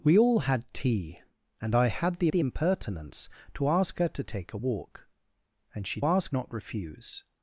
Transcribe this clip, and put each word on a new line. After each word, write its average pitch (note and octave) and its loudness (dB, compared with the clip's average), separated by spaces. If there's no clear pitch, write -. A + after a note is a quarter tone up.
We D#3+ 6
all A#3 6
had C3 -2
tea, G2+ -2
and A2 -2
I B2 6
had F3 0
the F3 2
the F3+ 0
impertinence B2 -2
to C#3 0
ask F3+ 0
her E3+ 2
to - -6
take - -6
a G2+ -6
walk, A2 -4
and G2 -6
she - -4
ask F3+ 2
not C3 -4
refuse. - -8